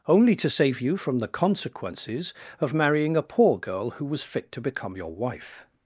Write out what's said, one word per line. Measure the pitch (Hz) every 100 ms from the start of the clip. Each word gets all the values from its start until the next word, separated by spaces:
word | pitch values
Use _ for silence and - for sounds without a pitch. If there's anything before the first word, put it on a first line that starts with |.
| -
Only | 185 240 190
to | 147
save | - 143 127
you | 123
from | 190 - 127
the | 110
consequences | - 185 202 - - 95 - - 123 175 - - -
of | 139
marrying | 156 147 151 151 160
a |
poor | 147 - 220 101
girl | - 92 117
who | -
was | 143 147
fit | - 127 -
to | -
become | 127 - 104
your | 92 82
wife. | 85 123 101 - - - _